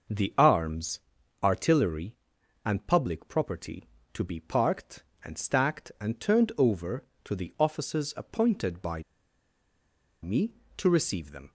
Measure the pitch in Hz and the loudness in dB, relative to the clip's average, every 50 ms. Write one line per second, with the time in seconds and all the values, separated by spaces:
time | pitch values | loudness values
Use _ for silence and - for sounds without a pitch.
0 | _ _ 107 98 101 - - - 147 151 110 85 82 80 80 80 80 - - - | _ _ -2 -2 -2 0 4 6 6 6 6 4 0 -2 -4 -6 -6 -8 -10 -12
1 | _ _ _ _ _ _ _ _ - 98 95 - - - 165 151 110 87 80 78 | _ _ _ _ _ _ _ _ 2 2 2 2 2 2 4 4 4 2 0 -4
2 | 82 104 - _ _ _ _ _ _ _ _ _ _ 110 104 98 _ - 175 170 | -8 -10 -12 _ _ _ _ _ _ _ _ _ _ -2 -2 -2 _ 2 2 2
3 | 135 95 82 80 - _ - 156 147 - 90 82 - - 87 87 - _ _ _ | 2 0 -4 -6 -8 _ -4 -4 -2 -2 -6 -8 -8 -12 -12 -12 -14 _ _ _
4 | _ _ _ - 98 90 87 80 _ _ - - - 82 80 - - _ - - | _ _ _ -6 -4 -4 -4 -10 _ _ 0 2 2 2 0 -2 -8 _ -20 -20
5 | _ _ _ _ - - 78 - - - - 131 131 147 - - _ - - _ | _ _ _ _ -14 -12 -10 -10 -4 0 0 2 2 0 -2 -6 _ -20 -14 _
6 | - 135 113 - - - 208 233 233 - - - 135 120 104 85 85 87 98 85 | -4 -4 -4 -2 0 2 4 4 4 2 4 4 4 4 4 0 -4 -6 -6 -8
7 | _ _ _ _ _ - 104 92 92 - _ - 151 156 - - - - - 156 | _ _ _ _ _ -6 -4 -4 -4 -8 _ 0 0 0 0 -6 -8 -4 -4 -4
8 | 143 - - - - _ - - 226 240 202 - - 95 85 92 - 85 82 80 | -4 -4 -8 -10 -12 _ -2 0 2 2 2 0 -2 -4 -4 -4 -6 -6 -6 -6
9 | 80 _ _ _ _ _ _ _ _ _ _ _ _ _ _ _ _ _ _ _ | -8 _ _ _ _ _ _ _ _ _ _ _ _ _ _ _ _ _ _ _
10 | _ _ _ _ - 87 101 139 208 233 - _ _ _ - - - 180 175 160 | _ _ _ _ -8 -2 0 0 0 -2 -6 _ _ _ -16 -2 2 2 2 2
11 | - - - 87 76 73 71 69 69 67 | 0 -2 -6 -6 -8 -10 -14 -16 -16 -16